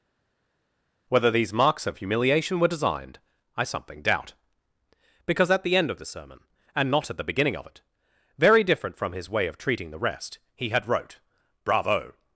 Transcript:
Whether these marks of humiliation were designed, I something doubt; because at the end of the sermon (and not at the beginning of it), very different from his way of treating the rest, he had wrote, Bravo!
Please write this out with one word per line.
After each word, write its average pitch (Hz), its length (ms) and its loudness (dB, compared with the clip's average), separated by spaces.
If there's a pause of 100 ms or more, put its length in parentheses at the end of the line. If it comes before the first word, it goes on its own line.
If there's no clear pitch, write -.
(1080)
Whether 120 220 4
these 110 240 2
marks 131 340 2
of - 120 -6
humiliation 131 600 0
were 175 80 4
designed, 85 520 -4 (360)
I 120 80 -2
something 76 380 -8
doubt; 98 320 0 (920)
because 170 260 0
at 190 120 2
the 180 140 2
end 170 120 2
of 92 100 -6
the 85 60 -12
sermon - 360 -14 (340)
(and 135 160 0
not 147 180 0
at - 80 -6
the 85 60 -6
beginning 123 320 0
of 69 100 -10
it), - 160 -20 (560)
very 214 280 6
different 147 320 -2
from 90 160 -4
his 87 160 -10
way 101 180 0
of 78 100 -6
treating 95 340 -4
the 80 80 -12
rest, - 400 -6 (180)
he 117 140 -6
had 120 180 -2
wrote, - 300 -2 (440)
Bravo! 98 540 0 (180)